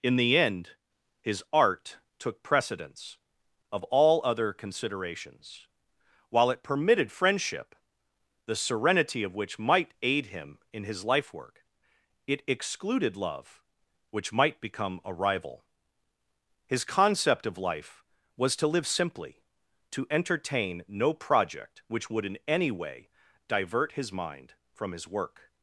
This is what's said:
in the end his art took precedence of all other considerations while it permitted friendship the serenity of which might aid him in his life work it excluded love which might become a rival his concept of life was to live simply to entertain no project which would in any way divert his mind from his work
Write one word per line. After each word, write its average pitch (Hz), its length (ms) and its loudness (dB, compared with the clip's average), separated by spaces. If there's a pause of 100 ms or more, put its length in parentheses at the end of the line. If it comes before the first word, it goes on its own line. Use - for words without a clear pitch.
in 127 120 4
the 123 200 4
end 104 360 2 (500)
his 107 220 -4 (100)
art 120 440 2 (200)
took - 240 -6
precedence - 760 -2 (540)
of 98 140 -6
all 156 400 6
other 113 260 0
considerations - 1160 -8 (640)
while 120 180 6
it 127 140 -4
permitted 151 480 2
friendship 185 640 0 (720)
the 110 80 -2
serenity 135 680 2
of 95 140 -4
which 101 240 -4
might 160 420 2
aid 131 260 -2
him 73 300 -10 (160)
in 107 120 -8
his 98 180 -6
life 123 280 0
work - 320 -16 (600)
it 139 220 -2
excluded 151 680 -2
love 82 460 -8 (480)
which 107 240 -6
might 135 260 2
become 98 460 -6
a 98 80 -8
rival 90 520 -2 (1000)
his 127 180 -2
concept 190 640 4
of 92 140 -4
life 85 440 -6 (320)
was 131 200 0
to 156 120 0
live 160 200 0
simply - 540 -2 (500)
to 135 180 -4
entertain 139 800 0
no 113 260 2
project 92 760 0
which 113 200 -4
would 110 160 -2
in 95 220 -6
any 156 240 0
way 76 380 -8 (400)
divert 104 440 -2
his 120 200 -6
mind 73 400 -8 (200)
from 95 200 -8
his 80 160 -12
work 92 420 -6 (120)